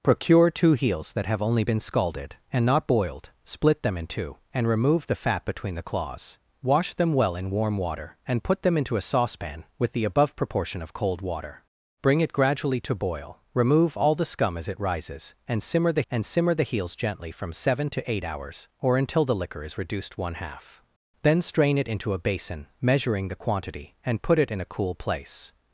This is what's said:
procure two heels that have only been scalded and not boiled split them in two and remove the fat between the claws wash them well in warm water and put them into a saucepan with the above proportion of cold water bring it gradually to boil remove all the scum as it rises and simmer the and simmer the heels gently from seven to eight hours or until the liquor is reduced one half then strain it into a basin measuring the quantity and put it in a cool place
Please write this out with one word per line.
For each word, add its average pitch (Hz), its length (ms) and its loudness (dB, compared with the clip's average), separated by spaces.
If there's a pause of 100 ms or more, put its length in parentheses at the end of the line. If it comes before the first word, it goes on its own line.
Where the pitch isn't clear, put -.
procure 170 460 6
two 160 240 4
heels 104 400 0
that 98 140 -2
have 104 160 -2
only 113 200 2
been 110 200 2
scalded 82 560 -2 (160)
and 120 120 2
not 131 220 2
boiled 87 440 0 (120)
split - 400 2
them 95 140 0
in 82 100 -6
two 80 300 -6 (160)
and 123 120 0
remove 120 420 2
the 123 80 0
fat 101 280 -2
between 95 320 -6
the 82 80 -6
claws - 560 -6 (240)
wash 139 300 0
them 170 200 2
well 107 220 2
in 95 160 -4
warm 107 260 0
water 78 480 -4
and 123 200 -2
put - 180 0
them 175 140 2
into 131 180 0
a 101 60 0
saucepan 85 640 -2 (120)
with 120 140 0
the 113 140 0
above 143 320 2
proportion 92 440 -4
of 80 120 -10
cold 92 280 -2
water 78 440 -6 (360)
bring 139 200 4
it 160 100 0
gradually 135 480 2
to - 160 -2
boil 85 460 -6 (120)
remove 147 440 4
all 147 180 4
the 160 100 0
scum 95 320 0
as 82 120 -4
it 92 100 -6
rises 90 560 -4 (140)
and 113 120 0
simmer 170 300 2
the 151 100 0 (100)
and 113 120 0
simmer 170 300 2
the 156 100 0
heels 98 320 -2
gently 90 380 -4
from 85 220 -8
seven 139 340 0
to - 220 -6
eight 95 160 -2
hours 73 420 -8 (120)
or 127 180 2
until 139 260 2
the 123 120 0
liquor 85 280 -6
is 78 140 -8
reduced 95 400 -6
one 87 160 -4
half - 480 -12 (400)
then 156 180 4
strain 143 380 2
it 135 100 -2
into 107 240 -2
a 95 60 -2
basin 87 500 -4 (140)
measuring 123 460 2
the 92 140 -8
quantity 87 600 -4
and 117 180 -2
put 165 160 2
it 147 140 0
in 98 80 -4
a 90 60 -6
cool 92 280 -4
place - 600 -6 (200)